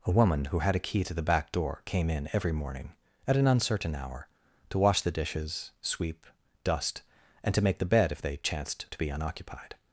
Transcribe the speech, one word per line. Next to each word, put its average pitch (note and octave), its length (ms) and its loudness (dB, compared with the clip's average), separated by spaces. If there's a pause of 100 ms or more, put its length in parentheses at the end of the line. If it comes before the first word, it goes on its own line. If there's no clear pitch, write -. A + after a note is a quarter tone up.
A - 60 0
woman F2 340 4
who D#2+ 140 0
had F#2 160 2
a F#2 40 0
key G2 240 -2
to - 100 -4
the E2 80 -2
back D#2+ 300 0
door D2+ 340 -2
came F2 240 0
in D2+ 240 -2
every F#2 180 0
morning, C2+ 420 -6 (340)
at C3+ 100 4
an C3+ 100 4
uncertain A2+ 460 2
hour, C2 340 -8 (420)
to F#2+ 100 -2
wash G2 220 6
the F2 100 0
dishes, D#2 600 -6 (100)
sweep, - 440 -6 (380)
dust, - 400 -2 (400)
and - 120 0
to G#2 60 4
make G2 180 2
the F#2 60 0
bed F#2+ 280 4
if - 80 -8
they C#2+ 160 -4
chanced - 540 -6
to - 80 -12
be D#2 100 -2
unoccupied. - 680 -8 (180)